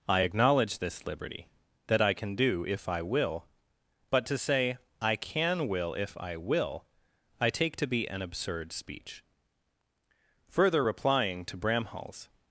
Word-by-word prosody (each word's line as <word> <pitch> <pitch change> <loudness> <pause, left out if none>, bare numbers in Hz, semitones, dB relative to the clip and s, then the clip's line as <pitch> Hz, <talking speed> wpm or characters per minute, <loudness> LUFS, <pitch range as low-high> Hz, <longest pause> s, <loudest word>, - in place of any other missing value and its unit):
I 95 -2 +5
acknowledge 115 +5 +4
this - - -6
liberty, - - -8 0.4
that 110 -1 +4
I 100 -2 +6
can 100 -1 -6
do, 125 -9 +2
if 100 -1 -4
I 85 -2 -1
will, 85 - -1 0.6
but 130 -1 +3
to 140 - 0
say, 125 -3 +2 0.2
I 110 0 +3
can 165 +3 0
will 90 -3 -2
if 100 -1 -5
I 85 -2 -7
will, 80 - -1 0.5
I 120 -1 +4
take 165 +5 0
to 150 - 0
be 120 -3 0
an 95 0 -6
absurd 85 -2 -5
speech." - - -10 1.2
Further 180 -2 +4
replying 110 -6 +1
to 95 - -8
Bramhall's 110 +2 -3
110 Hz, 150 wpm, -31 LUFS, 95-130 Hz, 1.2 s, I